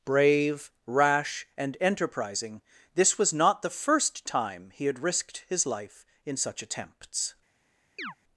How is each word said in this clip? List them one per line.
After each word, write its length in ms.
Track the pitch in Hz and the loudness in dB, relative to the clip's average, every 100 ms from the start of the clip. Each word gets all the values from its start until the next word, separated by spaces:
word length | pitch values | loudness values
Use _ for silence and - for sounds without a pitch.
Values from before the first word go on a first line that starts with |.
Brave, 680 | - 139 143 147 147 147 - _ - | 2 6 6 6 2 -2 -10 _ -2
rash, 580 | 127 143 143 147 - - | 4 4 4 0 -10 -12
and 220 | - 139 131 | -6 -6 0
enterprising, 840 | 185 196 165 - 104 101 113 107 _ _ _ | 0 0 -2 -2 -4 -6 -8 -12 _ _ _
this 240 | - 185 - | 2 2 2
was 120 | 208 | 0
not 300 | 151 170 202 | 4 2 2
the 80 | 180 | -6
first 560 | - - 302 - - | -4 0 2 0 -4
time 460 | - 135 107 92 95 | -4 -2 -2 -8 -16
he 140 | - | -4
had 140 | 139 127 | -4 -2
risked 460 | 165 170 - - - | -2 -2 -6 -16 -6
his 180 | 180 | -4
life 400 | 139 107 101 - _ _ | -2 -4 -8 -18 _ _
in 100 | - | -8
such 280 | 135 120 - | -6 -6 -8
attempts. 720 | 107 - - _ - - - - _ _ _ _ _ - - - _ | -10 -10 -10 _ -10 -6 -6 -10 _ _ _ _ _ -16 -16 -16 _